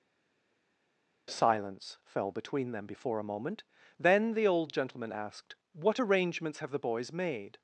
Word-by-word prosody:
Silence 100 -4 +1
fell 100 - -3
between 125 +4 -4
them 105 -3 -7
before 105 +2 -4
a 105 0 -7
moment, 105 - -5 0.4
then 205 +6 +6
the 220 -1 +4
old 165 -6 +2
gentleman 120 -4 -3
asked, 105 -1 -9 0.2
"What 210 +9 +2
arrangements 180 - +2
have 155 -3 -7
the 145 - -2
boys 120 +3 -3
made? 165 - -4
140 Hz, 140 wpm, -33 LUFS, 105-180 Hz, 0.4 s, then